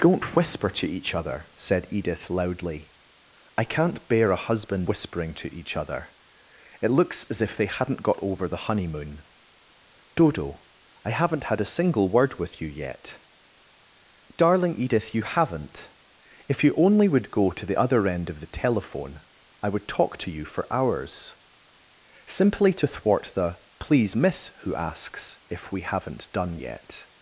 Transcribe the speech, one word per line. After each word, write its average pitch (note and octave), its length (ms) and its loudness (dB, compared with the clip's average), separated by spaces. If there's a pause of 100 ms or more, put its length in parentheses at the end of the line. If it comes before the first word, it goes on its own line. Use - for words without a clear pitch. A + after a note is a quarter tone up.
"Don't - 340 2
whisper C3+ 360 4
to - 180 -2
each F2 240 -4
other," D#2 420 -6
said F#2 360 2
Edith F#2 400 -4
loudly. F2 600 -4 (640)
"I A2+ 80 2
can't D#3 440 -2
bear A2+ 240 4
a F2+ 140 -2
husband G2 440 0
whispering E2 460 -2
to - 200 -10
each E2 220 -8
other. D2 360 -8 (680)
It A2 100 0
looks E3 360 2
as - 160 -2
if - 160 -2
they G#2+ 80 2
hadn't - 360 -4
got - 200 0
over F#2 260 -2
the E2+ 240 -4
honeymoon. D2+ 520 -4 (920)
Dodo, F#2+ 460 2 (420)
I G#2 60 -4
haven't D#3 360 -2
had A2 140 0
a - 140 2
single D3 340 2
word B2 320 2
with - 220 -6
you D#2+ 80 -6
yet" C#2+ 480 -12 (1200)
"Darling F3 420 2
Edith, A#2+ 340 0
you A2+ 100 0
haven't. E2+ 680 -2 (580)
If - 160 0
you D3 140 6
only G3+ 320 6
would B2+ 200 2
go G2 220 2
to - 140 -8
the F#2 100 -2
other A#2 320 2
end F2 220 -2
of D2+ 100 -10
the - 160 -8
telephone, D#2 640 -4 (420)
I G#2 60 -2
would G2+ 180 -2
talk - 340 0
to F2+ 120 -4
you D2+ 140 -6
for - 280 -6
hours, G#2+ 600 -2 (920)
simply G3 460 4
to - 160 0
thwart - 480 0
the F2 240 -2 (200)
'please, A#2 360 2
miss' - 440 2
who F2 160 -4
asks - 640 -2 (100)
if - 240 -8
we F#2 80 -2
haven't - 500 -6
done F2+ 260 -4
yet. - 520 -12 (140)